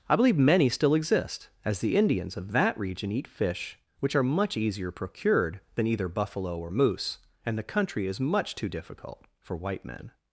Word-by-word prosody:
I -, -, +7 dB
believe 240 Hz, -4 st, +5 dB
many 140 Hz, +1 st, +7 dB
still 145 Hz, +4 st, +3 dB
exist, 155 Hz, 0 st, 0 dB
as 105 Hz, -3 st, -1 dB
the -, -, 0 dB
Indians 95 Hz, -, +2 dB
of 95 Hz, +3 st, -8 dB
that 125 Hz, -, +3 dB
region 100 Hz, 0 st, -4 dB
eat 125 Hz, +7 st, -3 dB
fish, 85 Hz, -, -4 dB, 0.2 s
which 140 Hz, +1 st, -1 dB
are 140 Hz, -, +5 dB
much 170 Hz, -, +1 dB
easier 105 Hz, -4 st, -2 dB
procured 90 Hz, +1 st, 0 dB
than 115 Hz, -1 st, +1 dB
either 110 Hz, -5 st, 0 dB
buffalo 95 Hz, -1 st, -4 dB
or 85 Hz, 0 st, -8 dB
moose, 135 Hz, +8 st, +1 dB, 0.3 s
and 115 Hz, -1 st, -2 dB
the 110 Hz, -, -7 dB
country 185 Hz, -, 0 dB
is 95 Hz, 0 st, -4 dB
much 130 Hz, -, 0 dB
too -, -, -4 dB
difficult -, -, -11 dB
for 90 Hz, -, -8 dB
white 95 Hz, +3 st, -6 dB
men." -, -, -12 dB
110 Hz, 190 wpm, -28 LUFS, 95-140 Hz, 0.3 s, I